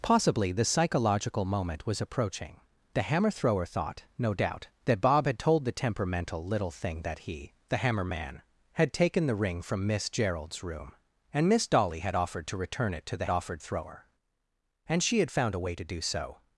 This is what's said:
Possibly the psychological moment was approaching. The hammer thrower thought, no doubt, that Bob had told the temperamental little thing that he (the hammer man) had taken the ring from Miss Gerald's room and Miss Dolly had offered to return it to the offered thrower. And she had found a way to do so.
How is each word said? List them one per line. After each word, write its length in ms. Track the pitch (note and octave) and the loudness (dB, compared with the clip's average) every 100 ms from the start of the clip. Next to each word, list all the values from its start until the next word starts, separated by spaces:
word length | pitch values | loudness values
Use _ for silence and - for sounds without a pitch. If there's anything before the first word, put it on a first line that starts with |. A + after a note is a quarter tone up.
Possibly 500 | - A3+ F3+ A2+ F#2+ | 4 4 6 2 0
the 140 | F#2 | 2
psychological 800 | A2+ - E3 C#3 A2 G2+ - - | 2 2 2 4 4 2 0 -2
moment 400 | F#2+ G2+ F2+ D2+ | 0 0 -2 -4
was 160 | - G#2 | -4 -2
approaching. 580 | - - G#2 - - - _ _ _ | -2 -2 -2 -4 -12 -14 _ _ _
The 80 | C3 | -2
hammer 260 | F#2+ D#3 G#3+ | 0 2 2
thrower 380 | - B2+ G2+ E2+ | 2 2 2 0
thought, 360 | - D#2 - - - | -2 -4 -6 -14 -2
no 160 | A#2+ | 0
doubt, 340 | G2 F2+ - - _ | 2 0 -2 -14 _
that 160 | - A2 | 0 4
Bob 240 | B2+ C#3+ | 6 6
had 140 | C#3+ A#2 | 4 0
told 240 | D#3+ D#3+ | 4 4
the 80 | B2 | 2
temperamental 720 | - B2+ G2+ F#2 F2+ F2 E2 | -2 -2 0 0 0 -2 -6
little 280 | F2 G#2+ F#2 | -2 -2 -2
thing 320 | - F#2 D#2+ | -4 -6 -4
that 160 | D#2+ D#2+ | -6 -6
he 340 | - D2+ C#2 _ _ | -8 -10 -12 _ _
(the 80 | A#2+ | -2
hammer 300 | B2+ G#2+ F2+ | 0 0 -2
man) 360 | E2+ D#2 - _ _ _ | -4 -8 -12 _ _ _
had 220 | - D#3+ | 0 0
taken 320 | - F3 F#3+ D3+ | 4 2 4 2
the 100 | G2+ | 2
ring 260 | G2+ E2+ | 0 -2
from 240 | - G2+ G2 | -2 0 0
Miss 220 | G#2+ - | 0 -2
Gerald's 560 | - G#2 E2 D#2 - | 0 0 0 -6 -10
room 320 | F2+ D#2 D2 - _ _ _ | -8 -8 -12 -18 _ _ _
and 160 | C#3+ E3+ | 0 2
Miss 180 | A3+ - | 2 4
Dolly 320 | C3+ F#2+ D#2+ | 2 2 -2
had 160 | F#2+ F2+ | -2 0
offered 320 | F2 F2+ D#2 | -2 -4 -6
to 80 | F#2+ | -6
return 380 | F2+ - A2+ | -6 -2 -2
it 120 | E2 - | -4 -6
to 100 | F2 | -6
the 80 | F#2 | 0
offered 320 | F2+ - E2+ | 0 -2 -10
thrower. 500 | - F2+ D#2 D#2 _ _ _ _ _ _ _ _ - | -6 -6 -6 -16 _ _ _ _ _ _ _ _ -2
And 160 | E3+ | 0
she 160 | - A#3 | 2 2
had 120 | D#3 | 2
found 220 | - A#2 | 2 0
a 60 | F#2+ | 0
way 160 | F2+ | -4
to 80 | F2 | -6
do 160 | F2 E2+ | -6 -6
so. 380 | - E2 C#2 - _ | -4 -4 -6 -12 _